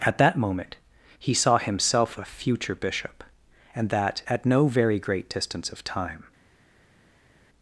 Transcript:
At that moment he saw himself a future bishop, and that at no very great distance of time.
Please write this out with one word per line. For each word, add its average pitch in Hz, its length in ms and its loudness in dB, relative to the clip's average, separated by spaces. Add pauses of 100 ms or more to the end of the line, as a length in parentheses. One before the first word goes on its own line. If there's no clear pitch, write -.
At 110 160 0
that 156 200 6
moment 95 400 -4 (400)
he 131 160 -2
saw 120 240 4
himself 113 600 0
a 104 60 -12
future - 520 -4
bishop, - 460 -8 (520)
and 110 160 -2
that 101 380 0
at 123 160 -2
no 131 240 4
very 113 320 2
great 95 300 -4
distance - 400 -6
of - 140 -16
time. 85 420 -8 (1400)